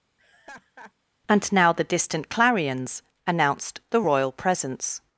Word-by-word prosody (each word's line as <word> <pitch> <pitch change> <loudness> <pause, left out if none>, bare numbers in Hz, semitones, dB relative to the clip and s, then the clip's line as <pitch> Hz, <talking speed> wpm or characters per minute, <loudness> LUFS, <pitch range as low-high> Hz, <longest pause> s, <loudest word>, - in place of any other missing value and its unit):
And 210 -1 +2
now 175 -3 +6
the 165 -1 -2
distant 165 -2 -2
clarions 150 - +1 0.2
announced 155 -6 -1
the 230 0 +2
Royal 135 -8 +1
Presence. 140 -4 -3
170 Hz, 105 wpm, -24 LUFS, 140-190 Hz, 0.2 s, now